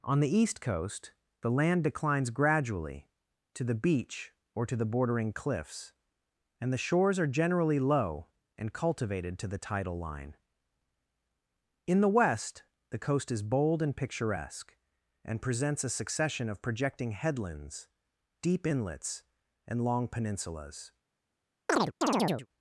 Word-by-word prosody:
On 140 +2 +3
the 150 +7 +4
east 225 -1 +3
coast - - -4 0.3
the 115 - 0
land 160 +7 +4
declines 145 -4 +1
gradually 115 - +1 0.4
to - - -5
the 120 -1 0
beach 130 +1 0 0.2
or 120 +3 -1
to 130 - -3
the 115 -1 0
bordering 120 -1 +1
cliffs, - - -5 0.7
and 125 +2 -1
the 130 - 0
shores 190 +2 +4
are 165 - +3
generally 160 +1 +3
low 130 - +1 0.3
and 110 0 -6
cultivated 100 - -2
to - - -5
the 100 +1 -5
tidal 95 -4 -4
line. 75 -3 -9 1.5
In 180 +2 +5
the 205 +1 +5
west 215 - +3 0.3
the 115 - -5
coast 140 +2 0
is 115 -5 -2
bold 150 +9 +3
and 145 -5 0
picturesque, 110 - -4 0.5
and 110 -1 -5
presents 135 +3 0
a 130 - -3
succession 125 -3 -1
of 100 - -9
projecting 125 -1 -2
headlands, 95 - -5 0.5
deep 175 -1 +1
inlets, 120 - -2 0.4
and 120 +2 -2
long 120 -1 +1
peninsulas. 90 -10 -6
125 Hz, 130 wpm, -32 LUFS, 105-150 Hz, 1.5 s, In